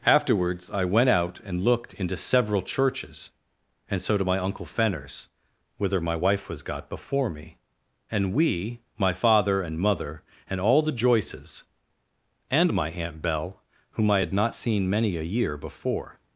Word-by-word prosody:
Afterwards 90 0 +3
I 95 -2 0
went 115 +8 +4
out 90 -5 +2
and 90 -2 -4
looked 120 +1 +1
into 95 -2 -3
several 105 -3 +2
churches, 135 +5 -2 0.6
and 95 -3 -1
so 105 +3 +2
to 95 - -1
my 95 +1 +2
uncle 95 +1 -4
Fenner's, 85 - -2 0.5
whither 95 -2 0
my 85 0 -1
wife 95 +4 +1
was - - -7
got - - -7
before 140 -3 -2
me, 80 0 -11 0.5
and 100 -4 0
we, 120 - 0 0.2
my 95 -3 +2
father 100 0 +4
and 80 -3 -5
mother, 85 -6 -1 0.3
and 95 - -2
all 120 +10 +5
the 155 0 -1
Joyces, 120 - 0 0.9
and - - +4
my 75 - 0
aunt 80 -2 -6
Bell, 85 +3 -3 0.3
whom 105 -1 +1
I 100 -2 +4
had 95 - -1
not 105 +4 +1
seen 105 -5 0
many 105 -2 +1
a 80 - -4
year 85 -3 -1
before. 70 - -5
95 Hz, 165 wpm, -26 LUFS, 90-110 Hz, 0.9 s, all